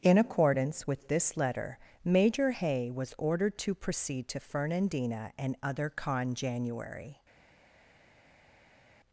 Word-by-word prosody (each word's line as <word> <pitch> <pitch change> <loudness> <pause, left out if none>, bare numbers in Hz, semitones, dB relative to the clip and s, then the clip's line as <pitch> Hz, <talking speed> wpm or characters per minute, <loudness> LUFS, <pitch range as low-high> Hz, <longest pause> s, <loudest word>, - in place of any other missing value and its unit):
In 180 +1 +9
accordance 155 - +3
with 140 -1 -4
this 155 +1 +2
letter 130 -2 -2 0.3
Major 220 +9 +5
Hay 140 - -1
was 130 0 -6
ordered 175 +7 +1
to 200 - -1
proceed 145 -9 -4
to 140 - -4
Fernandina 145 - -2
and 130 -1 -3
other 145 +2 -2
con 125 -4 -2
January. 120 - -5
145 Hz, 110 wpm, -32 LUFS, 130-175 Hz, 0.3 s, In